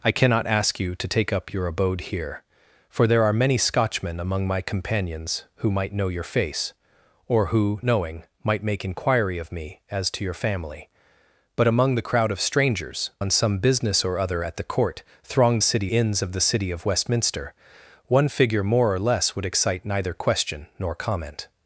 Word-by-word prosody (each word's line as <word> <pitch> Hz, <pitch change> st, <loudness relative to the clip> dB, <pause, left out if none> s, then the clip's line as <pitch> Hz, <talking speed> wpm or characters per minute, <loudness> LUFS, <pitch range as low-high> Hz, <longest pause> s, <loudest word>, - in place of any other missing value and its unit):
I 110 Hz, -, +4 dB
cannot 115 Hz, -1 st, +3 dB
ask 105 Hz, -1 st, +2 dB
you 90 Hz, -2 st, -3 dB
to -, -, -5 dB
take 110 Hz, -3 st, 0 dB
up 95 Hz, -2 st, -3 dB
your 95 Hz, -3 st, -2 dB
abode 90 Hz, +2 st, -1 dB
here, -, -, -7 dB, 0.5 s
for 120 Hz, -, +3 dB
there 115 Hz, 0 st, +4 dB
are 105 Hz, -1 st, +3 dB
many 130 Hz, +3 st, +3 dB
Scotchmen 85 Hz, -5 st, 0 dB
among 95 Hz, +2 st, -2 dB
my 95 Hz, 0 st, -1 dB
companions 90 Hz, -4 st, -3 dB
who 110 Hz, -, 0 dB
might 95 Hz, 0 st, -2 dB
know 100 Hz, -1 st, -1 dB
your 90 Hz, -2 st, -5 dB
face, 80 Hz, -, -2 dB, 0.5 s
or 110 Hz, -4 st, +2 dB
who, 105 Hz, -1 st, 0 dB
knowing, 85 Hz, -9 st, 0 dB, 0.2 s
might 105 Hz, -1 st, 0 dB
make 105 Hz, -3 st, -3 dB
inquiry 95 Hz, 0 st, 0 dB
of 85 Hz, -1 st, -9 dB
me 80 Hz, -4 st, -11 dB
as 95 Hz, -2 st, 0 dB
to -, -, -6 dB
your 90 Hz, -2 st, -4 dB
family; 85 Hz, -5 st, -5 dB, 0.7 s
but 120 Hz, -, +3 dB
among 125 Hz, +3 st, +4 dB
the 115 Hz, -3 st, -2 dB
crowd 115 Hz, -3 st, +2 dB
of 95 Hz, -3 st, -4 dB
strangers 130 Hz, -, +1 dB
on 100 Hz, -1 st, -4 dB
some 100 Hz, 0 st, +3 dB
business 115 Hz, -4 st, +3 dB
or 90 Hz, -1 st, -2 dB
other 90 Hz, -3 st, -2 dB
at 85 Hz, -, -6 dB
the -, -, -6 dB
court -, -, -2 dB, 0.2 s
throng 120 Hz, -3 st, +3 dB
city 100 Hz, -3 st, +3 dB
inns 110 Hz, -4 st, +2 dB
of 95 Hz, -, -4 dB
the 95 Hz, -, -5 dB
city 100 Hz, 0 st, +3 dB
of 85 Hz, +2 st, -8 dB
Westminster, 105 Hz, +4 st, 0 dB, 0.5 s
one 135 Hz, +4 st, +4 dB
figure 110 Hz, -5 st, +2 dB
more 115 Hz, +1 st, +3 dB
or 95 Hz, -, -2 dB
less 120 Hz, +3 st, +2 dB
would 100 Hz, -, -5 dB
excite 90 Hz, 0 st, +1 dB
neither 100 Hz, -3 st, -3 dB
question -, -, -1 dB
nor -, -, -4 dB
comment." 75 Hz, -3 st, -6 dB
100 Hz, 190 wpm, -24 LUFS, 90-115 Hz, 0.7 s, I